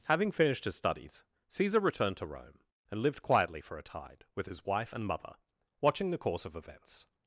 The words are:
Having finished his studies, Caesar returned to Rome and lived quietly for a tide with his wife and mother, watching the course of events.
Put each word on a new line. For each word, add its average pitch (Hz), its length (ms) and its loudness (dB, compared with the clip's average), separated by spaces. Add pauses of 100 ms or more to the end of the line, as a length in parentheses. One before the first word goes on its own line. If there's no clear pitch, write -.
Having 180 260 4
finished 151 340 4
his 98 100 0
studies, - 480 -2 (240)
Caesar 202 320 2
returned 120 380 0
to 98 80 -6
Rome 67 360 -14 (280)
and 104 120 -4
lived 139 200 0
quietly 85 400 4
for - 160 -10
a 76 60 -12
tide 73 500 -12
with 98 140 -4
his 92 180 -12
wife 104 300 -2
and 120 120 -6
mother, 90 300 -4 (460)
watching 175 320 2
the 175 60 -2
course 87 260 -2
of 80 100 -10
events. - 540 -14 (200)